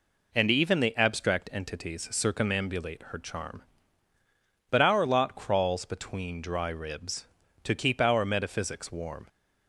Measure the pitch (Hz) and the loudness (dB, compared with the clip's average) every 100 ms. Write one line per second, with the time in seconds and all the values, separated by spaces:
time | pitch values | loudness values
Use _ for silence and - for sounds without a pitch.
0 | _ _ _ 117 107 123 165 180 117 117 | _ _ _ 2 4 4 4 4 2 4
1 | 113 - - 90 - 101 92 92 85 82 | 2 4 0 0 -2 -8 -6 -8 -8 -8
2 | - - 110 - 104 98 95 90 80 80 | -6 -2 -2 0 0 0 -2 -4 -6 -12
3 | - - - - 78 - _ _ _ _ | -12 -12 -10 -10 -10 -12 _ _ _ _
4 | _ _ _ _ _ _ _ 123 156 214 | _ _ _ _ _ _ _ 4 6 4
5 | 147 127 131 - - 98 92 90 - 95 | 4 2 2 -4 0 2 4 0 -6 -10
6 | - 98 90 85 82 87 85 80 78 76 | -8 -6 -6 -6 -4 -4 -4 -6 -8 -8
7 | 87 - - _ _ _ - 110 135 120 | -8 -10 -12 _ _ _ -4 0 0 4
8 | 120 117 98 101 95 - 95 - - 85 | 4 4 2 0 0 -4 -4 -8 -10 -8
9 | 82 73 - _ _ _ | -8 -10 -14 _ _ _